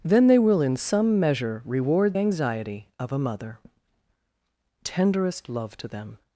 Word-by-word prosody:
Then 220 +9 +5
they 255 -1 +8
will 215 -7 +3
in 130 -2 0
some 210 - +1
measure 125 -9 -1
reward 150 +11 0
anxiety 115 - -3
of 125 0 -8
a 135 - -3
mother. 110 -4 -7 1.2
Tenderest 185 -2 -1
love 115 -3 -8
to - - -11
them. 105 0 -14
140 Hz, 140 wpm, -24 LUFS, -, 1.2 s, they